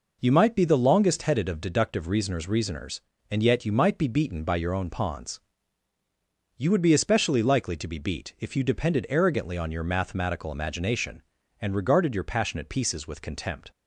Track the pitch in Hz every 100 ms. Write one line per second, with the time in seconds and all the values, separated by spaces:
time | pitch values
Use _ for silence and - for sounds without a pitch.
0 | _ _ 123 147 226 220 165 143 123 185
1 | 196 - - 131 90 80 95 87 113 98
2 | 80 107 95 87 82 110 98 76 71 -
3 | _ _ _ 107 113 120 110 107 180 208
4 | 143 113 156 82 80 87 85 95 90 -
5 | 98 69 - - _ _ _ _ _ _
6 | _ _ _ _ _ _ 143 202 170 147
7 | - 214 - 131 113 139 - 85 80 80
8 | 73 78 - _ 117 139 131 120 160 147
9 | - 143 185 123 80 87 80 82 82 90
10 | 92 92 90 85 80 71 78 80 90 120
11 | - - _ _ _ _ 107 98 92 160
12 | 165 101 87 120 - - 73 135 117 78
13 | 78 76 - 78 - 71 - _